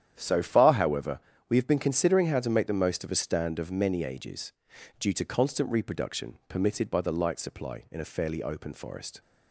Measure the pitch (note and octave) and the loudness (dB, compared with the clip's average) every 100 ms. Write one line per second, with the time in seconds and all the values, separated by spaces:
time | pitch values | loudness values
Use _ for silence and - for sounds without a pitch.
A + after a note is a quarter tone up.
0 | _ - - F2 F2 B2 C#3 B2 E2 D2 | _ -14 0 0 4 8 8 6 2 0
1 | C2+ C#2+ _ _ _ A#2+ B2 C#3+ C#3 C3 | -4 -8 _ _ _ 0 4 2 2 2
2 | F3 F#3+ E3 C#3 A#2+ A2+ - G2+ F#2 F2+ | 4 4 4 0 2 0 2 2 0 0
3 | - F#2+ - F2 E2 D#2+ E2 F#2 G2 F2+ | -4 -6 0 0 0 -2 -4 0 0 0
4 | C#2+ C2 - G1+ - _ _ - - _ | -4 -6 -10 -12 -14 _ _ -20 -20 _
5 | G#2 F#2+ - - C#3+ - C#3 A2+ - D#2+ | -2 -2 -2 0 0 0 -2 -2 -2 -6
6 | A#1+ - A1+ - _ F#2 G2+ - A2 F2 | -6 -6 -10 -14 _ 0 0 0 -2 0
7 | F2+ D#2+ E2+ - - - C#2+ A1+ - D#2+ | 0 0 -2 -2 -10 -10 -10 -10 -12 -10
8 | D#2 - D#2+ D#2+ C#2 D#2 D2+ - - G1+ | -8 -4 -4 -4 -6 -6 -10 -12 -12 -12
9 | - - _ _ _ | -14 -18 _ _ _